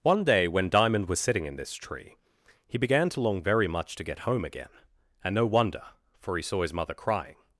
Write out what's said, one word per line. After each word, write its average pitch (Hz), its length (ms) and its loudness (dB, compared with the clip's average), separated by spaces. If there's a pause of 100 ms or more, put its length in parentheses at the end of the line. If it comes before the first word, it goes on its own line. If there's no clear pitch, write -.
One 196 200 4
day 104 240 4
when 92 220 0
Diamond 104 400 4
was 90 100 -2
sitting 92 260 -2
in 71 120 -8
this 67 180 -12
tree, - 400 -14 (520)
he 123 120 -6
began 135 300 2
to 143 120 -4
long 101 220 0
very 104 240 2
much 82 320 -4
to 80 80 -10
get 71 160 -8
home 117 240 -2
again, 65 240 -12 (560)
and 92 100 -2
no 113 120 2
wonder, 110 340 2 (400)
for 92 160 -6
he 82 60 -4
saw 98 180 -4
his 82 140 -2
mother 85 180 -4
crying. 95 440 -6 (240)